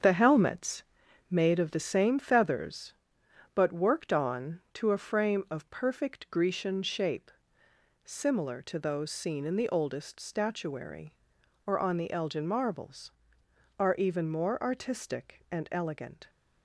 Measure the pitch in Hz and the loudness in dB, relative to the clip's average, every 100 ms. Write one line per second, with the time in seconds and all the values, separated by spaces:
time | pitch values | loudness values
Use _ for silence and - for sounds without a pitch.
0 | 196 175 240 285 165 - - - _ _ | 4 6 6 8 6 0 -8 -10 _ _
1 | _ - _ 175 165 170 160 160 - 190 | _ -20 _ 2 4 4 0 -2 0 2
2 | 208 269 - 240 160 131 78 - - _ | 4 2 4 4 4 0 -4 -12 -16 _
3 | _ _ _ - - - 180 170 190 311 | _ _ _ -20 -4 2 2 4 2 0
4 | - 160 131 123 135 170 _ - 220 202 | 0 0 2 -2 -6 -10 _ -2 0 0
5 | - 214 208 202 - 156 - - 254 254 | 0 0 2 0 -2 -8 -8 -4 -4 -2
6 | 277 - - 170 180 180 196 190 190 - | -6 -6 -6 0 0 0 -4 -2 -4 -2
7 | 185 127 - _ _ _ _ _ _ _ | -2 -2 -8 _ _ _ _ _ _ _
8 | - - 285 240 143 123 - 165 147 147 | -16 -2 0 0 -2 -6 -6 -4 -2 -2
9 | 151 - 175 147 147 190 240 170 147 135 | -4 -4 -4 -2 -2 0 2 0 0 -4
10 | - - - - 214 214 165 135 - 76 | -10 -16 -6 -2 -2 -2 -6 -6 -8 -12
11 | 156 _ _ _ _ _ - 190 190 175 | -14 _ _ _ _ _ -2 0 2 0
12 | 170 175 160 151 160 226 254 147 - - | 0 -2 -2 -2 -2 0 -2 -4 -10 -16
13 | - _ _ _ _ _ _ - 196 - | -20 _ _ _ _ _ _ 0 2 4
14 | 190 175 160 160 175 240 247 254 - 240 | 2 2 -2 0 0 0 -2 -2 -4 -6
15 | - 123 - - _ 170 - 180 165 151 | -4 -8 -8 -20 _ -6 -2 -2 -2 -6
16 | 120 - - _ _ _ | -10 -14 -20 _ _ _